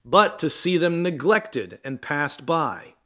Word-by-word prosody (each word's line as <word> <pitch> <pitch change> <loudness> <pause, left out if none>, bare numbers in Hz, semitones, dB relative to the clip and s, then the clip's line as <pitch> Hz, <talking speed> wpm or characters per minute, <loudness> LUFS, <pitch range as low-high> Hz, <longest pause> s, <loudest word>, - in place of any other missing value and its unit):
But 200 - +4
to 160 - 0
see 175 +4 +2
them 170 0 0
neglected 215 +7 -1
and 135 -2 -10
passed 145 -1 -2
by! 165 -2 -3
165 Hz, 155 wpm, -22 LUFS, 145-180 Hz, -, But